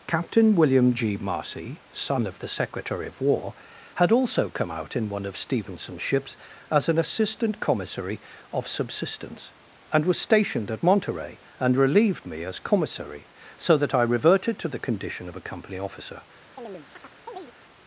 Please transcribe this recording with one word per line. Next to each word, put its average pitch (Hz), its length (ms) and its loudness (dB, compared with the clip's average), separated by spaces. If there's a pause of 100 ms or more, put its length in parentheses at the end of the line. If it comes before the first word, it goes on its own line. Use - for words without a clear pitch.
Captain 214 480 4
William 131 380 6
G. 110 220 0
Marcy, 95 760 -6
son 131 340 -2
of 95 140 -8
the 98 80 -8
Secretary 92 600 -4
of 87 140 -10
War, 127 320 0 (420)
had 175 160 4
also 220 380 2
come 90 220 -2
out 80 240 -6
in 110 140 0
one 101 160 -4
of 98 120 -6
Stevenson's 95 640 -6
ships - 340 -2 (360)
as 151 180 2
an 160 80 2
assistant 208 640 -2
commissary 98 600 -2 (320)
of 131 160 -4
subsistence, - 880 -8 (380)
and 156 160 4
was 180 120 0
stationed 123 520 2
at 110 140 -4
Monterey 139 580 0 (180)
and 127 180 4
relieved 170 480 4
me 82 200 -8
as 92 160 -6
commissary, 139 720 -2 (260)
so 160 200 4
that 139 180 0
I 123 80 4
reverted 156 580 4
to - 80 -6
the 110 100 -6
condition 95 500 -4
of 87 80 -12
a 92 40 -10
company 92 380 -10
officer. - 440 -10 (1600)